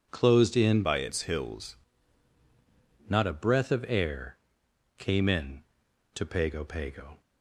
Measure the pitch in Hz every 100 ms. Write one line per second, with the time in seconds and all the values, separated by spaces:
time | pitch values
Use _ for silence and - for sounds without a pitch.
0 | _ - 123 120 113 123 110 110 92 73
1 | 65 - - 82 60 53 - - _ _
2 | _ _ _ _ _ _ _ _ _ _
3 | - 104 98 76 107 131 127 127 117 110
4 | 82 69 65 - _ _ _ _ _ _
5 | - 98 98 90 67 69 _ _ _ _
6 | _ - - 90 80 76 76 85 69 67
7 | 69 76 _ _